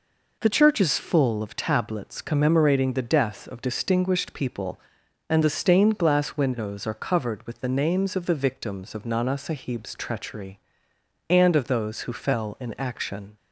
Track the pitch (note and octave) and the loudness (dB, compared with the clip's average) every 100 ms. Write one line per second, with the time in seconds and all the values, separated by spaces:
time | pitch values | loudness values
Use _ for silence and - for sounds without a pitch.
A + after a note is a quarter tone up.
0 | _ _ _ _ A3 - D4+ D4 E3+ - | _ _ _ _ 0 6 4 6 0 0
1 | - E3+ B2+ G#2+ G#2 - - C3+ A2 G#2+ | 2 2 4 0 -4 -6 0 0 0 -6
2 | - - - D3 D3 E3 D3+ C#3 C3 B2+ | -8 -14 -2 2 4 4 4 4 2 -2
3 | A#2+ D#3 A2 - - A#2+ B2+ - - F#3 | 2 2 2 -4 -14 -6 -6 -4 0 0
4 | F3+ F3+ - - C3 - F#2+ - _ _ | 2 0 -2 -6 -6 -4 -6 -8 _ _
5 | _ _ _ D#3+ D3+ - - F3+ G#3+ G#3+ | _ _ _ 2 2 2 4 6 4 4
6 | E3 D3 C#3+ - C3+ A#2+ G#2 G2+ A#2 A2 | 2 2 -2 -2 0 0 -4 -4 -6 -6
7 | - F3 B2 G#2 - - B2+ C3 D3+ F#3 | -2 -2 -2 -6 -10 -6 -2 0 0 0
8 | F#3+ F#3 F3 D3+ C3+ - A2 G2 F#2+ G#2+ | 0 -2 -2 0 0 -2 -6 -6 -8 -8
9 | A2+ A2+ B2 C#3 - D3+ - A#2+ - - | -4 -2 0 -2 -4 -8 -6 -8 -8 -12
10 | - A2+ - A2 F#2+ G2 _ _ _ _ | -6 -6 -6 -10 -10 -14 _ _ _ _
11 | _ _ _ F3+ F3+ D#3 A#2+ B2 G#2+ A2 | _ _ _ 4 6 4 2 -2 -2 -6
12 | - A#2 - A#2+ G#2+ G#2 A#2+ - C3 - | -8 -4 -2 -2 -4 -8 -10 -6 -6 -6
13 | - G2+ G2+ G#2+ _ | -8 -8 -10 -18 _